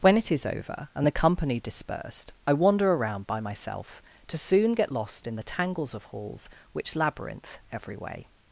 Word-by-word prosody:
When 190 +2 +8
it 225 -4 0
is 150 -5 +3
over, 150 - -8
and 145 +2 +1
the 150 - +5
company 160 -7 +1
dispersed, - - -2 0.2
I 145 - +5
wander 195 +3 +4
around 105 - -3
by 110 0 -4
myself 105 -1 -6 0.3
to 160 - -3
soon 205 +8 +8
get 215 - 0
lost 110 -3 -3
in 115 -1 -7
the 110 - -8
tangles 170 -6 -3
of 105 - -12
halls, 105 0 -6 0.2
which - - -3
labyrinth - - -4
every - - -10
way. - - -12
150 Hz, 185 wpm, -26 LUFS, 110-185 Hz, 0.3 s, When